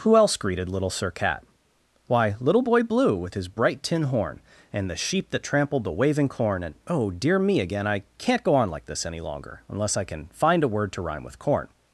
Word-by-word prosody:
Who 220 0 +6
else 215 -2 +7
greeted 90 -2 -3
Little 95 0 -2
Sir - - -3
Cat? - - -2 0.6
Why, 115 -4 +3
Little 155 - +4
Boy 240 -1 +5
Blue 240 - +3
with 90 +1 -7
his 95 -3 -5
bright 115 +8 0
tin 165 -2 0
horn, 135 -2 -2 0.3
and 100 -2 -3
the 85 - -6
Sheep 185 - -1
that - - -3
Trampled 145 -2 +1
the - - -4
Waving 145 +2 +2
Corn, 105 -8 -1
and, 85 -3 -8
oh, 110 -5 0
dear 145 - +2
me 195 0 +3
again, 100 0 -3
I 105 -1 0 0.2
can't 245 -2 +1
go - - +4
on 125 -9 +3
like 75 - -10
this - - -4
any 85 0 -8
longer, 70 -3 -10
unless 105 +1 -1
I 100 - -2
can 80 -2 -11
find 165 +1 +4
a 140 - +3
word 105 -2 -2
to - - -6
rhyme 60 - -6
with 60 - -15
corn. - - 0
110 Hz, 230 wpm, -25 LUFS, 95-155 Hz, 0.6 s, else